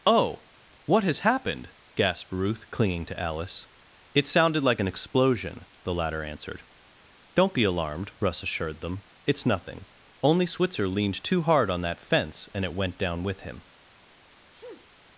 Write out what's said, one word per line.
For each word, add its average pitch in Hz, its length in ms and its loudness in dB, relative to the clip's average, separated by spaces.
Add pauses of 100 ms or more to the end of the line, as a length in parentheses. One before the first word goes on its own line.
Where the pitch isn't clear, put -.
"Oh, 170 380 2 (400)
what 196 180 4
has 175 160 0
happened?" 104 500 0 (240)
gasped 95 380 0
Ruth, 95 400 -2
clinging 90 340 0
to 87 140 -10
Alice. 85 480 -6 (480)
"It 143 100 4
sounded 160 380 2
like 120 180 4
an 98 80 2
explosion!" 113 800 0 (180)
the 90 100 -2
latter 78 300 -2
answered. 76 400 -10 (680)
"Don't 190 200 4
be 120 100 2
alarmed," 87 560 -2
Russ 92 240 0
assured 80 380 -6
them. 90 200 -6 (240)
"It's - 200 0
nothing. 95 400 -2 (360)
Only 170 240 4
Switzer 175 460 0
leaned 101 340 0
too 180 180 0
hard 143 280 4
on 90 100 0
that 85 220 -4
fence - 520 -4
and 98 120 -2
it 78 80 -6
went 92 240 -2
down 87 240 -2
with 95 200 -4
him." 64 220 -12 (1500)